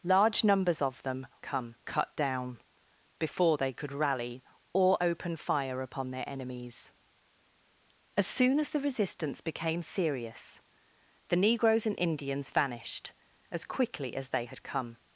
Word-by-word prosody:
Large 195 +6 +6
numbers 190 -6 +4
of 135 -2 -1
them 130 0 -4
come 115 -2 -4
cut - - -2
down, 125 -4 -1 0.6
before 160 0 +3
they 135 -1 0
could 140 +3 -7
rally 130 -4 -1 0.3
or 190 +1 +6
open 170 -1 0
fire 135 -4 -1
upon 130 0 -5
their 130 0 -5
enemies. 125 -3 -7 1.2
As 200 -2 +4
soon 260 +3 +5
as 300 - +2
the 300 - 0
resistance 210 - -1
became 165 +1 -2
serious, 150 - -2 0.7
the 175 - +3
negroes 225 +3 +5
and 215 - 0
Indians 140 -5 -1
vanished, 120 -6 -1 0.4
as 170 - -2
quickly 185 - -2
as 135 0 -4
they 120 - 0
had - - -13
come. 120 -2 -4
150 Hz, 140 wpm, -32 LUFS, 130-185 Hz, 1.2 s, Large